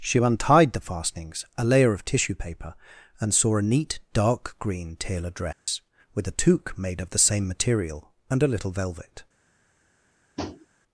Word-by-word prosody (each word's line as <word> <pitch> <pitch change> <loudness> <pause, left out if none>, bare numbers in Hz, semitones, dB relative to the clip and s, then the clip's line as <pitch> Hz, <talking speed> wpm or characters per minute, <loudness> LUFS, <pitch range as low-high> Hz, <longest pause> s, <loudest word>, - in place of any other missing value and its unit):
She - - +2
untied 125 +4 +5
the - - -5
fastenings, 85 -1 -6
a 120 - -1
layer 130 -1 +6
of 95 - -8
tissue 130 -6 0
paper, 85 -3 -13 0.5
and 105 -3 +1
saw 110 +1 +5
a 105 0 0
neat, 140 +8 0
dark 115 +2 0
green 90 -6 -7
tailor 90 -2 -6
dress, 85 - -6 0.3
with - - -4
a - - -4
toque 175 -1 +2
made 90 -2 -7
of 95 -2 -9
the 105 - 0
same 105 -2 +6
material 90 -5 -2 0.2
and 130 0 0
a 150 - +5
little 100 -7 -4
velvet. 90 -2 -8
105 Hz, 160 wpm, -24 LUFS, 90-120 Hz, 0.5 s, layer